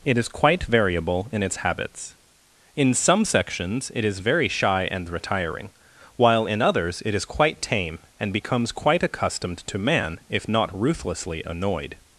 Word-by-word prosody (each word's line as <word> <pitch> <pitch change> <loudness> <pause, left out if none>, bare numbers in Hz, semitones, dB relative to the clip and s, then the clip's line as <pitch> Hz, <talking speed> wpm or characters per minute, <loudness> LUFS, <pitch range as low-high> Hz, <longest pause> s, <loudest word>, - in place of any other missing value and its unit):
It 130 -4 +2
is 120 - +1
quite 155 +4 +3
variable 90 -3 +1
in 105 -3 -1
its 95 - -2
habits. - - -4 0.6
In 135 -4 +4
some 170 - +5
sections 120 - -1
it 120 - -2
is 100 -3 -1
very 95 - +3
shy 95 -2 +1
and 95 -2 -5
retiring, 85 -1 -4 0.5
while 115 -2 +5
in 105 0 -1
others 85 +1 +1
it 110 -1 -2
is 100 - -1
quite 155 0 +1
tame 85 -4 -2 0.2
and 105 -2 -3
becomes 115 +2 -1
quite - - +2
accustomed 90 -1 -2
to - - -7
man - - 0
if - - -2
not 110 -3 0
ruthlessly 90 - -3
annoyed. 85 -1 -5
105 Hz, 165 wpm, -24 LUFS, 90-120 Hz, 0.6 s, some